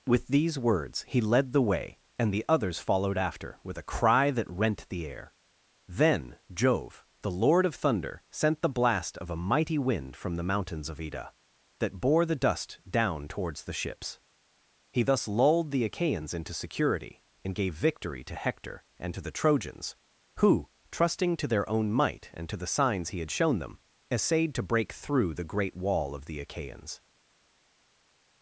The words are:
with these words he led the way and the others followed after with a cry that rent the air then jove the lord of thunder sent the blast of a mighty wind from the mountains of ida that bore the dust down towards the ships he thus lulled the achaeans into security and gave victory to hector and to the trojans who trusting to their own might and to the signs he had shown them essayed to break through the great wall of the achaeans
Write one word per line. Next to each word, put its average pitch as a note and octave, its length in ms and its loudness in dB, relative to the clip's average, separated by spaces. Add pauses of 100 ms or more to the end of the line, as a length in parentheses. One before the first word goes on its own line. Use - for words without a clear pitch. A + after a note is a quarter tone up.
with A#2+ 220 4
these D3 280 2
words G#2 500 0
he B2 140 2
led A#2+ 320 2
the C#3 80 6
way E2 380 0 (180)
and A2 160 2
the G#2 160 0
others A2 300 2
followed G2 400 2
after E2+ 440 -4
with F#2 140 -8
a - 60 -10
cry B2+ 480 4
that A#2+ 180 -2
rent G2+ 400 -2
the F2 160 -4
air B1 280 -12 (540)
then F2+ 500 2 (160)
jove F#2 520 0 (180)
the G2+ 80 0
lord C#3+ 360 4
of D#3 80 -4
thunder G2+ 560 -2
sent - 320 0
the D#3+ 60 2
blast A#2+ 500 0
of E2+ 100 -8
a E2+ 60 -2
mighty B2+ 420 0
wind F#2 380 -2
from F2 220 -4
the E2+ 120 -2
mountains E2+ 400 -2
of D2+ 100 -8
ida C2+ 340 -8 (440)
that F#2+ 240 -4
bore D#3+ 240 2
the D#3+ 100 -2
dust - 440 -2 (100)
down F2+ 380 0
towards E2+ 380 -6
the F2 120 -6
ships - 420 -8 (720)
he B2 120 2
thus C3+ 240 2
lulled D3 420 4
the C3+ 140 0
achaeans G#2+ 500 -2
into E2 180 -6
security F2 680 -4 (240)
and F#2+ 80 -2
gave F#2 220 -2
victory D#2+ 480 -2
to - 100 -10
hector - 520 -6 (120)
and F2+ 160 -6
to F#2 80 -6
the D2+ 120 -8
trojans B2+ 680 -2 (400)
who D3 320 4 (220)
trusting E3+ 440 0
to D3 120 -4
their G#2+ 220 2
own A2 220 2
might B2+ 420 -2
and E2 140 -8
to - 80 -6
the F2 120 -6
signs A2 420 0
he F2+ 100 -6
had D#2+ 120 -4
shown D3+ 280 2
them G#1+ 220 -10 (280)
essayed D#3+ 460 0
to A2 80 0
break A2+ 300 0
through A2+ 400 2
the E2 160 -6
great G2 260 -2
wall F2 400 0
of C#2+ 80 -8
the D2 160 -8
achaeans - 640 -10 (1400)